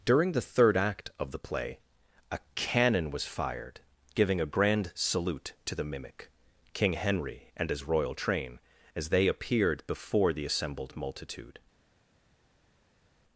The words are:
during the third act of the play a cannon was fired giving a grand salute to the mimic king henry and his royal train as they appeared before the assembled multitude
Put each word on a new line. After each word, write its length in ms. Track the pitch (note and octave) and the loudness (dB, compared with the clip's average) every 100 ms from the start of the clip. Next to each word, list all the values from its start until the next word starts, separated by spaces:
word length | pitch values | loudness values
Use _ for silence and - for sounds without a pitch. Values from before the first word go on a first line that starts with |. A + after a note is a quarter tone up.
during 280 | - C3 F#3 | 4 4 4
the 100 | C#3+ | -2
third 360 | - - A#2 F#2+ | 0 6 6 6
act 340 | G#2 - - - | 0 -4 -14 -8
of 120 | C#2 | -6
the 80 | C2+ | -6
play 380 | - C2 B1 B1+ _ _ _ _ _ | -6 -6 -6 -10 _ _ _ _ _
a 80 | - _ | -10 _
cannon 560 | - - A#2+ B2 G2+ D#2 | -6 -2 2 4 2 0
was 140 | C#2 | -4
fired 560 | - - C#2 B1 A#1 - _ _ _ | -6 -4 -4 -6 -12 -16 _ _ _
giving 240 | - G2 F#2 | 2 2 2
a 60 | |
grand 480 | D#2 F#2+ G2+ G#2+ F2+ | 0 2 4 2 -2
salute 580 | - - F#2 F2 C#2+ - - | -4 -2 0 -2 -4 -10 -10
to 100 | - | -8
the 80 | D#2 | -4
mimic 480 | D2+ C#2 B1 - - _ _ _ _ | -4 -6 -10 -16 -20 _ _ _ _
king 200 | - G2+ | 0 2
henry 580 | E2 G2+ G2 C#2 A#1+ - | 2 0 0 -2 -10 -18
and 140 | - E2 | -6 -4
his 140 | D2 | -4
royal 320 | C#2 D#2+ C2+ | 0 0 0
train 440 | C2+ - F2+ B1+ B1 _ _ _ | -2 -2 -2 -4 -14 _ _ _
as 140 | - D#2+ | -8 2
they 180 | F2+ F#2+ | 4 4
appeared 560 | - - A#2+ F#2 D#2 | 0 -2 2 2 0
before 480 | - E2+ - G#2+ F#2 | -4 -8 0 2 2
the 120 | D2+ | 0
assembled 500 | C#2+ - D2+ C2+ C2+ | -4 -4 -4 -6 -8
multitude 680 | - C2+ - - - A#1 - _ _ _ _ _ _ _ _ _ _ _ _ _ _ _ _ _ | -6 -8 -8 -12 -12 -14 -20 _ _ _ _ _ _ _ _ _ _ _ _ _ _ _ _ _